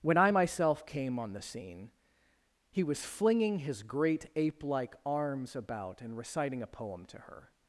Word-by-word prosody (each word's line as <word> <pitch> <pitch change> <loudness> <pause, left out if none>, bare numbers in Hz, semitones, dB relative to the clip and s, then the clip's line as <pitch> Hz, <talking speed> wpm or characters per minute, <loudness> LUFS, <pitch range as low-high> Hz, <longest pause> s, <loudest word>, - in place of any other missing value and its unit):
When 165 +2 +5
I 195 +3 +10
myself 170 -5 +4
came 130 -4 -3
on 110 -4 -6
the 100 - -9
scene 95 +4 -11 0.8
he 190 - +2
was 145 -3 -1
flinging 220 -2 +3
his 140 -7 -5
great, 155 +6 +1
ape 155 -1 0
like 135 -4 -2
arms 140 -2 -2
about 105 -4 -7
and 115 -1 -10
reciting 130 +1 -3
a 110 - -7
poem 100 -6 -10
to - - -16
her. - - -19
140 Hz, 170 wpm, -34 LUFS, 115-155 Hz, 0.8 s, I